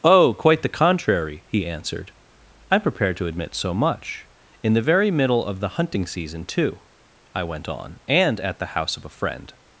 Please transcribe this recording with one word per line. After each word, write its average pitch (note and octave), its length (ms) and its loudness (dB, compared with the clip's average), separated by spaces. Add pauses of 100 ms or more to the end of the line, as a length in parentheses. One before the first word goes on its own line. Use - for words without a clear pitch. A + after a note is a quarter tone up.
"Oh, E3 300 8
quite D#3 280 2
the - 80 -2
contrary," G2 760 0
he G2+ 180 0
answered. E2+ 480 -8 (580)
"I'm G3+ 100 4
prepared F#2+ 360 0
to F2 100 -4
admit E2 260 -6
so F2+ 200 -4
much." A#2 540 -4 (360)
"In A2 100 4
the A2+ 80 4
very F#3 300 2
middle C3 340 2
of F#2+ 140 -6
the G2 100 -4
hunting G#2 380 -2
season, E2 380 -8
too," B2 340 -2 (560)
I F#2 80 -4
went D#2+ 260 -8
on, D2+ 380 -10
"and D3 320 2
at F#2 200 -6
the F2 80 -4
house - 300 -4
of D#2+ 80 -18
a D#2+ 40 -12
friend. C2 440 -8 (280)